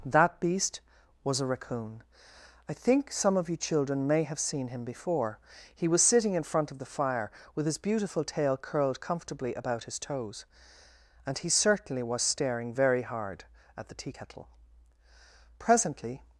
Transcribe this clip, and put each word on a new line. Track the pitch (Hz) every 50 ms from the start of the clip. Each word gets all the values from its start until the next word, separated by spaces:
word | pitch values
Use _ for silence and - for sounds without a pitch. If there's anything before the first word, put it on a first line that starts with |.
| -
"That | 135 123 151 165 175 - -
beast" | - 170 180 190 - - - - _ _ _ - _ _ _ _ _
was | 139 135 120
a | 139
raccoon. | 127 131 120 - - 131 117 110 110 110 113 - _ _ - - - - - - - - - -
I | - 151
think | - - 233 254 285 277 -
some | - - - 202 190
of | 185 170 175
you | 170
children | 160 - - 165 151 139 131 139 139 135
may | 139 151 160 160
have | 139 156 -
seen | - - - 143 131 120
him | 131 123 120
before. | 120 120 - - 180 170 151 120 110 107 - - - - - - - _
He | - 175
was | 165 165 175
sitting | - - 240 240 214 214 165
in | -
front | 151 - - 160 151 143
of | 139 131
the | 135 -
fire, | - - 143 131 127 120 107 - - - - - -
with | 156 147
his | 160 147
beautiful | - - 196 214 220 208 - - 175 151
tail | - - 165 147 135 135
curled | 131 - - - 151 139 135 127 -
comfortably | - - 175 170 - - 156 139 131 120 -
about | - 117 127 120 113 -
his | - - -
toes; | - - 147 135 117 104 98 - - _ _ - - - - - - - - - - _ _ - -
and | 135 135
he | - - 170
certainly | - - - 208 208 196 - - 139 127
was | 120 117 120 120 -
staring | - - - 151 131 120 117 117 120
very | 113 131 135 131 127 127
hard | 120 104 120 113 107 98 90 - - - - - _ - _
at | - 113 -
the | -
tea | - - 143
kettle. | - - - _ - - - - - _ - _ - - - _ _ _ _ _ - - - - - - - - - _
Presently | - - 233 233 - 165 139 - - 117 131 - - - _